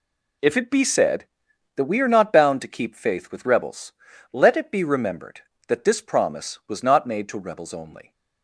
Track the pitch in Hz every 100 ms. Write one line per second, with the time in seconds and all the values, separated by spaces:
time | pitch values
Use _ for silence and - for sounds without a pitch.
0 | _ _ _ _ - 254 240 277 262 -
1 | 80 67 - _ _ _ _ - 135 220
2 | 262 226 214 156 143 135 120 - 117 -
3 | 113 90 - 95 127 117 73 - - _
4 | _ - _ 123 185 277 - 202 160 139
5 | 107 82 - - _ _ _ 120 - 226
6 | - 135 90 73 - - - 104 127 143
7 | 123 107 104 107 92 80 85 85 80 -
8 | - _ _ _